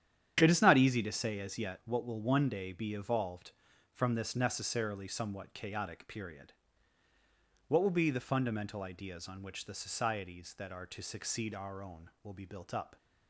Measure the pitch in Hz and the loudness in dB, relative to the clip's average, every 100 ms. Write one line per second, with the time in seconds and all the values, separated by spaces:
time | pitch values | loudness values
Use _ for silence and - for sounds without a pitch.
0 | _ _ _ - 160 170 208 135 131 123 | _ _ _ 6 8 10 10 10 8 4
1 | 104 - 113 104 98 - 101 92 - 120 | 0 -2 -4 -4 -6 -4 -4 -6 -4 -2
2 | 120 110 107 139 139 101 92 90 110 104 | -2 -4 2 4 4 -2 -6 -4 -4 -4
3 | 98 117 95 90 - _ _ _ _ - | 0 0 0 -6 -16 _ _ _ _ -2
4 | 123 113 110 120 123 - 104 120 110 101 | 0 0 -2 0 0 0 -4 -2 -2 -4
5 | 98 - 110 98 92 - 104 107 95 85 | -8 -6 -4 -6 -10 -10 -6 -4 -6 -8
6 | - 110 92 73 - _ _ _ _ _ | -12 -10 -10 -12 -20 _ _ _ _ _
7 | _ _ _ _ _ _ _ 156 196 175 | _ _ _ _ _ _ _ 4 4 4
8 | 160 123 - 131 123 107 101 104 92 90 | 2 2 0 0 2 -2 -4 -6 -8 -8
9 | 98 87 90 95 98 92 - 95 - - | -10 -10 -10 -10 -10 -10 -10 -10 -8 -2
10 | 117 107 90 87 85 - 98 90 90 - | 0 0 -6 -12 -16 -12 -10 -10 -12 -12
11 | - 104 - - 110 101 98 98 98 82 | -10 -8 -6 -4 -4 -6 -8 -8 -10 -14
12 | 85 _ 104 95 95 101 85 113 - - | -18 _ -14 -12 -12 -12 -6 -6 -6 -16
13 | _ _ | _ _